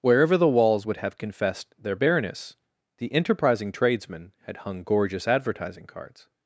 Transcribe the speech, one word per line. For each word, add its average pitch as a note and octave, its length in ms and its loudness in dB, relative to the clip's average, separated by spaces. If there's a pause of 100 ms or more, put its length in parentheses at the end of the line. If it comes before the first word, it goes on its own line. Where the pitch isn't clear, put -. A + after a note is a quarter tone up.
Wherever C#3 340 4
the E3+ 120 4
walls A2 400 4
would G#2+ 120 -4
have - 200 -8
confessed - 600 -6
their G2+ 180 -4
bareness C3 600 -2 (440)
the A#2+ 140 -8
enterprising C3 580 2
tradesman G2 720 -2
had G2+ 160 -12
hung F#2 240 -10
gorgeous G2 440 0
advertising A#2 580 -4
cards. - 440 -18 (180)